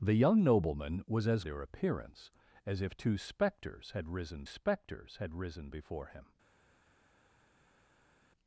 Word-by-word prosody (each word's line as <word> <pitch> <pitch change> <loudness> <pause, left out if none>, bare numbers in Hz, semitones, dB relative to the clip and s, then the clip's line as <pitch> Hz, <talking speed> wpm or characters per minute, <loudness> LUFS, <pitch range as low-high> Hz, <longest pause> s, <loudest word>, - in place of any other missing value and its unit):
The 105 +2 +5
young 200 - +8
nobleman 80 - +3
was 110 0 0
as 110 -5 +3
their 75 -5 -7
appearance - - -4 0.4
as 100 0 -2
if 95 -2 -3
two 110 +1 +1
spectres 205 - -3
had 90 -6 -6
risen 85 -5 -7
spectres 205 - -4
had 80 - -7
risen 85 -5 -8
before 75 0 -9
him. - - -19
95 Hz, 130 wpm, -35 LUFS, 80-115 Hz, 0.4 s, young